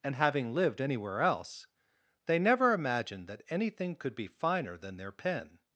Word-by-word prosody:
And 140 -1 -3
having 145 -5 +2
lived 180 -5 +2
anywhere 110 -8 -2
else, - - 0 0.6
they 165 0 +3
never 245 +5 +6
imagined 120 - -2
that 105 +1 -13
anything 185 -1 -2
could 135 -6 -6
be 110 -4 -7
finer 165 - -2
than 95 0 -12
their 95 +1 -10
pen. 100 - -5
140 Hz, 165 wpm, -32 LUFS, -, 0.6 s, never